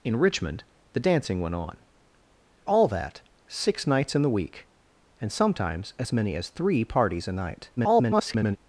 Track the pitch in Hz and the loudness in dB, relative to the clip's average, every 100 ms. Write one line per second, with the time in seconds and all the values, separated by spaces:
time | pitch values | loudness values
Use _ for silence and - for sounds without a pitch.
0 | 123 113 185 - 82 110 - _ _ 135 | -2 2 2 0 -6 -6 -12 _ _ -2
1 | 180 165 - 92 85 87 82 - _ _ | 2 2 0 -2 -2 -4 -6 -12 _ _
2 | _ _ _ _ _ _ - 220 196 98 | _ _ _ _ _ _ 0 4 4 2
3 | - - _ _ _ - - - 147 135 | -6 -12 _ _ _ -2 -2 0 0 2
4 | 131 147 143 107 85 - - _ _ _ | 2 0 2 0 -2 -10 -20 _ _ _
5 | _ _ 104 - 214 175 90 82 104 - | _ _ -8 0 0 2 -2 -4 -10 -10
6 | - 120 104 80 - - 185 147 113 - | -2 0 0 -2 -6 -4 0 0 0 2
7 | 107 87 95 92 90 - - - 110 165 | 0 0 -4 -6 -6 -8 -10 -2 2 4
8 | 120 208 - 220 107 101 | 4 2 0 0 0 -2